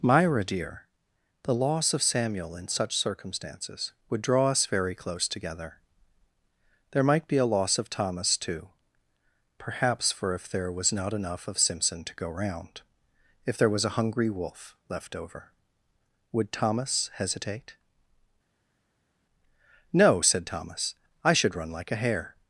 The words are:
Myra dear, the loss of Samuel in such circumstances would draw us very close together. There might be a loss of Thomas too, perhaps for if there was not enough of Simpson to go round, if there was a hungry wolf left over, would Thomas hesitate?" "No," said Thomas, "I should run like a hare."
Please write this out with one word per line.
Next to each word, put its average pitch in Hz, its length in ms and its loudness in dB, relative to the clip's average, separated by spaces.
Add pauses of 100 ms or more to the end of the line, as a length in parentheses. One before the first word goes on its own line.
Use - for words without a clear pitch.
Myra 139 400 6
dear, 92 440 -6 (560)
the 135 100 2
loss 147 400 2
of 143 80 0
Samuel 101 540 0
in 90 120 -12
such - 300 -2
circumstances - 960 -6 (160)
would 110 140 0
draw 131 240 4
us 135 180 2
very 92 300 0
close 90 320 -4
together. 82 480 -8 (1120)
There 139 140 2
might 147 240 4
be 143 100 0
a 131 80 4
loss 98 320 2
of 117 100 -4
Thomas 90 480 -2
too, - 340 -6 (920)
perhaps - 520 0
for 95 220 -2
if - 160 -8
there 92 220 -2
was 92 200 0
not 101 220 -2
enough 92 340 -4
of 98 120 -4
Simpson 82 460 0
to - 100 -10
go 87 120 -6
round, 85 540 -6 (640)
if 117 120 -2
there 117 120 6
was 104 160 2
a 104 100 -2
hungry 113 360 2
wolf - 440 -8 (140)
left - 260 -8
over, - 380 -12 (760)
would 110 200 0
Thomas 117 680 0
hesitate?" - 600 -6 (2250)
"No," 165 300 8
said 87 260 2
Thomas, - 480 -8 (300)
"I 165 100 6
should 104 220 2
run 80 160 -6
like 82 180 -10
a 117 60 -2
hare." 110 400 -4 (140)